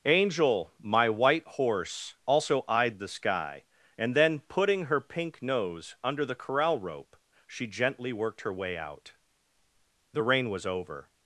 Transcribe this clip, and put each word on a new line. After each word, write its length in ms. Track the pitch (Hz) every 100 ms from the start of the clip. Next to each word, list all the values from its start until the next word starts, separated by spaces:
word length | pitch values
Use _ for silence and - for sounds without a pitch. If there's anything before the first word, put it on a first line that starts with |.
Angel, 640 | 135 175 202 160 147 104 80 _
my 300 | 104 110 117
white 360 | 107 127 160
horse, 680 | - - 127 101 85 - - -
also 400 | - 147 - 139 -
eyed 300 | 113 120 101
the 100 | 98
sky, 580 | - 107 92 73 71 _ _ _ -
and 160 | 117
then, 240 | 131 160 151
putting 460 | _ - 196 196
her 140 | 151 143
pink 440 | - 175 165 -
nose 520 | 123 131 92 85 - -
under 220 | 123 143
the 80 | 135
corral 460 | 123 - 139 160 147
rope, 360 | 92 76 - _ _ _
she 220 | _ - 120
gently 440 | 95 123 135 123
worked 300 | 107 110 -
her 100 | 110
way 240 | 92 92
out. 360 | 85 76 73 - _ _ _ _ _ _ _ _ _ _
The 100 | 147
rain 260 | 117 131 123
was 160 | 95
over. 460 | 92 92 85 73 - _